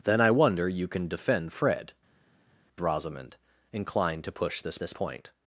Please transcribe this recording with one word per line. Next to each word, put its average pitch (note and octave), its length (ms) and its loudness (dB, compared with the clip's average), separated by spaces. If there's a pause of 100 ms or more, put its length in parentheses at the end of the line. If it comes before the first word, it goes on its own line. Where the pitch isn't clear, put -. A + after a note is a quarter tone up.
"Then G#2+ 160 4
I A2+ 120 8
wonder A2 360 4
you F#2 200 -2
can F2+ 200 -4
defend E2+ 460 -2
Fred," - 400 0 (880)
Rosamond, D2+ 580 -4 (340)
inclined F2+ 540 -2
to - 60 -8
push - 300 -4
this D#2+ 160 -8
this F2 160 -8
point. C#2 400 -8 (300)